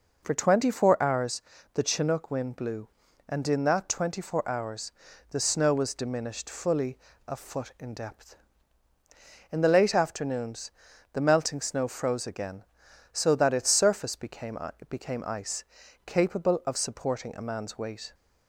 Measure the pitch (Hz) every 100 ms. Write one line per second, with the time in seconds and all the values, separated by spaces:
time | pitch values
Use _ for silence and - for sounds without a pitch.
0 | _ _ - 147 - 202 254 - 196 -
1 | 143 131 123 - _ - _ - 139 -
2 | 156 160 - 135 127 123 120 110 107 _
3 | _ _ - 143 139 143 143 180 - -
4 | 170 180 - 165 - 123 113 110 - _
5 | - - _ 143 - - 151 143 131 -
6 | 123 123 117 110 - - 180 156 127 131
7 | - _ - 139 - 135 120 - 127 113
8 | 110 - - - _ _ _ _ _ _
9 | _ _ - - _ 160 160 175 202 196
10 | 160 - 143 123 117 117 - _ - -
11 | _ 135 147 160 - 143 - 139 127 -
12 | 131 123 120 98 98 95 _ _ _ -
13 | _ - 165 143 139 127 - - 202 202
14 | - - 120 - 117 110 80 - - 127
15 | - 123 - 110 98 - - - - _
16 | - 180 180 190 180 175 - 131 - -
17 | 135 127 117 - 117 113 107 - 110 107
18 | - _ _ _